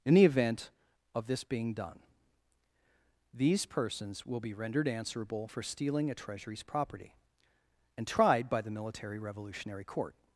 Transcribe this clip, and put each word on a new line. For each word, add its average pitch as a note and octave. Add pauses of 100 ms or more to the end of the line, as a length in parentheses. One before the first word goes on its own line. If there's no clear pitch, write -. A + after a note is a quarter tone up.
In C3+
the F#3+
event B2 (420)
of A2+
this B2+
being A2+
done, G2+ (1300)
these D3
persons G#2+
will A#2+
be A2
rendered A2+
answerable A2+
for A2+
stealing C#3+
a A#2+
Treasury's G#2+
property - (800)
and A2+
tried B2+
by A#2
the G#2+
Military G#2+
Revolutionary G#2
Court. F#2+ (200)